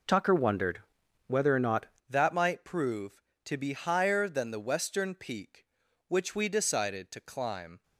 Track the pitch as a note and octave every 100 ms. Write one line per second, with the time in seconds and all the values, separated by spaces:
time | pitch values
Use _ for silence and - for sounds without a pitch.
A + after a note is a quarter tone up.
0 | - F#3+ G3+ F3+ A#2+ G2 F#2+ E2+ - _
1 | _ _ - C3 C#3+ C3 A#2+ A2 - _
2 | _ C3+ D#3 F3 F3 F3 - F3+ C3+ G#2+
3 | G2 _ _ _ - C#3+ C#3 C#3 E3+ F3
4 | F#3+ G3+ G3+ C#3 A#2 A2 G#2+ D#3 - G3
5 | F#3+ F3+ - A2+ F#2 - _ _ _ _
6 | _ F3+ F3+ G#3 G#3 G#3 F#3+ B2 G2+ G2
7 | F#2 A#2 - - A#2+ G2 E2+ F2+ _